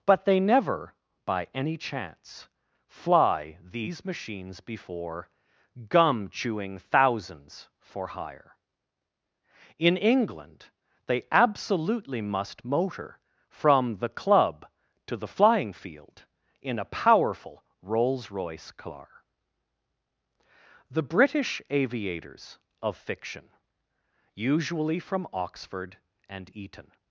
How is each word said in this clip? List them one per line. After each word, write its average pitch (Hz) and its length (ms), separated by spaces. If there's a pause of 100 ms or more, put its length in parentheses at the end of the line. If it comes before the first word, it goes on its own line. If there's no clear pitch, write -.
But 190 200
they 190 140
never 190 560 (300)
by 92 280
any 147 240
chance - 720 (380)
fly 92 760
these 113 400
machines 98 560
before 87 720 (600)
gum 135 400
chewing 98 500
thousands 107 920 (100)
for - 280
hire. 76 480 (1200)
In 170 200
England 120 680 (400)
they 123 260
absolutely 185 920
must 101 440
motor 143 540 (300)
from 127 480
The 117 120
Club 110 560 (420)
to 120 100
the 101 100
flying 190 460
field - 520 (360)
in 123 180
a 98 60
"powerful 120 760 (180)
Rolls 117 500
Royce 87 400
car." - 520 (1700)
The 147 140
British 254 680
aviators 104 880 (240)
of 107 160
fiction - 520 (840)
usually 156 640
from 117 340
Oxford 92 680 (300)
and 95 280
Eton. 95 360 (200)